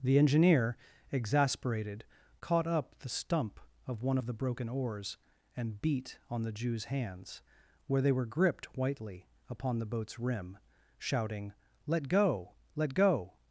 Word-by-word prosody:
The 135 +2 +6
engineer, 145 -4 +7 0.3
exasperated, 120 -4 +1 0.3
caught 170 -1 +2
up 165 -5 -1
the 130 - -9
stump 135 - -1 0.3
of 120 -4 -5
one 130 +1 +2
of 130 -3 0
the 125 - -2
broken 125 0 -3
oars 115 -6 -4 0.4
and 110 -4 -5
beat 130 -4 -1
on 120 -1 -2
the 115 -1 -3
Jew's 115 0 -3
hands 110 - -5 0.4
where 135 0 +3
they 140 0 +5
were 130 -2 0
gripped 160 +7 +1
whitely 110 -9 -3 0.2
upon 125 -1 -2
the 115 - -3
boat's 115 +1 -5
rim, 105 -6 -4 0.4
shouting, 105 -2 -2 0.3
"Let 160 -2 0
go! 170 - +3 0.2
let 155 -3 0
go!" 165 - +3
125 Hz, 145 wpm, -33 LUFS, 110-140 Hz, 0.4 s, engineer